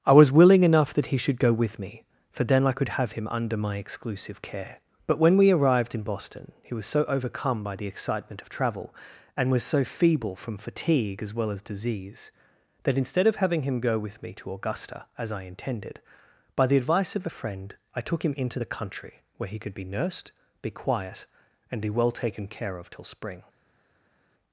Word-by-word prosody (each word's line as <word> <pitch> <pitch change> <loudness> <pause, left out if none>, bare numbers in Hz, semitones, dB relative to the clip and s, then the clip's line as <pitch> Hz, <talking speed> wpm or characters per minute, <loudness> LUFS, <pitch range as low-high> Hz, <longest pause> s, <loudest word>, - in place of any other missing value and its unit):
I 135 - +7
was 150 -1 +11
willing 180 +5 +10
enough 160 -4 +5
that 145 - +1
he 135 - 0
should 125 0 -1
go 120 -2 +5
with 115 -1 -1
me, 95 -2 -11 0.3
for - - -2
then 130 +2 +4
I 135 - +4
could 135 +2 -2
have 125 -5 -1
him 110 0 -6
under 115 0 -3
my 105 -1 -3
exclusive 100 +1 -8
care; - - -10 0.3
but - - +1
when 165 +4 +7
we 195 0 +8
arrived 130 -8 +3
in 115 - -4
Boston 105 -2 -8
he - - -10
was 110 -4 -6
so 150 0 +2
overcome 130 -3 -2
by 100 -1 -6
the 105 - -8
excitement 100 - -5
of - - -22
travel, - - -4 0.4
and 125 +1 +1
was 125 -2 +2
so 145 -3 +2
feeble 130 - +1
from 110 +2 -9
fatigue 105 - -1
as 105 0 -7
well 115 -2 -1
as 100 -2 -7
disease, 105 -1 -6 0.5
that 135 - 0
instead 135 - +2
of 220 - +4
having 175 -5 +1
him 135 -2 -2
go 115 -2 0
with 105 +1 -10
me - - -9
to - - -11
Augusta, 95 0 -6
as 115 -2 -4
I 100 -3 -6
intended, 100 +5 -9 0.5
by 135 - +4
the 140 +2 +4
advice 165 +10 +1
of 190 -4 -4
a 170 - -9
friend 100 -2 -8 0.2
I 120 - -4
took 165 +7 -4
him 150 - +1
into 130 -2 -4
the 120 -2 -4
country - - -9 0.2
where - - -6
he 110 +2 -8
could 105 -2 -10
be 95 - -8
nursed, 130 - -5 0.3
be - - -6
quiet, 95 -1 -4 0.5
and - - -4
be 105 - -3
well 120 +2 +1
taken 105 -4 -5
care 100 -3 -7
of 85 - -15
till - - -16
spring. - - -10
120 Hz, 210 wpm, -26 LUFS, 105-140 Hz, 0.5 s, was